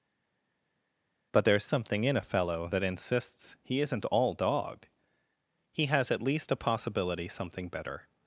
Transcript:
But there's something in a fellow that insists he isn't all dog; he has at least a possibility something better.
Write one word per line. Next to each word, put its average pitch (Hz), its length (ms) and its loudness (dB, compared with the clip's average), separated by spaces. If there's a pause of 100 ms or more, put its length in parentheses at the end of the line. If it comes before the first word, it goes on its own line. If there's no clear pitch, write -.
(1300)
But 104 120 6
there's 104 200 6
something 110 400 0
in 135 140 2
a 95 40 0
fellow 85 460 0
that 95 140 0
insists - 800 -4
he 131 180 -2
isn't 131 260 -2
all 113 260 2
dog; - 540 -2 (840)
he 151 140 0
has 139 240 0
at 120 120 0
least 143 300 -2
a 131 40 2
possibility 92 720 -2
something 90 400 -8
better. 73 400 -10 (180)